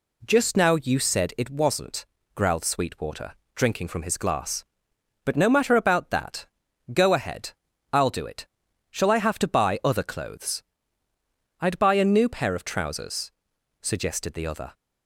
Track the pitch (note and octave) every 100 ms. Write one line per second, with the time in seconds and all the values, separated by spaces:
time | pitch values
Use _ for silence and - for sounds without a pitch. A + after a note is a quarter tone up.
0 | _ _ - A3 - G3 E3+ E3 C3 C3
1 | - G2+ F2 - B2 C#3 D3+ - - -
2 | - _ _ - F#2+ E2 - - F2 -
3 | D#2 D#2+ G#1 - _ - B2 - F2 F2+
4 | E2 - F#2+ D2+ - - _ _ _ _
5 | _ _ - C3+ G#3 C#4 C4 A#3+ G3 F3+
6 | - E2+ - - - _ _ _ - B2
7 | F#3+ E3 G2+ - - _ _ _ _ C#3+
8 | C3 - B1+ - - _ _ _ _ -
9 | G3 A3+ G#3+ - G3 C3 G2+ G2+ C#3+ A2
10 | - - A#1 G#1+ - - _ _ _ _
11 | _ _ _ _ _ _ F3+ F3+ G3 G3+
12 | G3 G#3 A#3+ - G#2+ F2 - - D#2 -
13 | G1+ - - _ _ _ _ _ - G#2
14 | E2+ - E2+ D#2+ D#2+ D2+ C2+ _ _ _